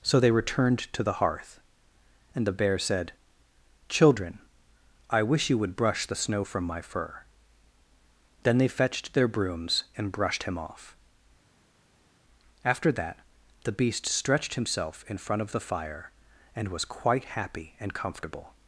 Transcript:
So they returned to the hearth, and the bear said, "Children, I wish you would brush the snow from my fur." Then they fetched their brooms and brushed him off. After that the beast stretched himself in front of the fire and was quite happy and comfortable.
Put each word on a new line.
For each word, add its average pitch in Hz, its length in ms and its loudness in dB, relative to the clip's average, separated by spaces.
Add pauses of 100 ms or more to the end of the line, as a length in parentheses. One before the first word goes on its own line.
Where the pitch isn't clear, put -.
So - 160 4
they 120 120 8
returned 123 480 2 (140)
to 117 100 -2
the 101 160 -2
hearth, - 400 -2 (720)
and 113 140 -2
the 95 100 -2
bear 98 220 2
said, 90 340 -2 (760)
"Children, 113 520 6 (720)
I 113 100 6
wish 131 280 2
you 123 100 4
would 95 160 -2
brush 110 320 0
the - 80 -4
snow 104 280 -2
from 95 200 -4
my 85 180 -4
fur." - 420 -8 (1160)
Then 117 160 4
they 127 100 4
fetched - 460 -2
their 127 140 4
brooms 90 560 -2 (120)
and 101 160 -4
brushed 95 320 -2
him 90 140 -4
off. - 400 -12 (1700)
After 127 280 4
that 85 280 -6 (440)
the 113 80 -2
beast 120 340 0
stretched - 480 0
himself 92 540 -6
in 101 100 -6
front 107 240 -2
of 104 80 -6
the 110 100 -2
fire 78 500 -6 (460)
and 107 120 -4
was 87 180 -6
quite - 500 0
happy 95 420 -8
and 104 140 -6
comfortable. - 640 -8 (120)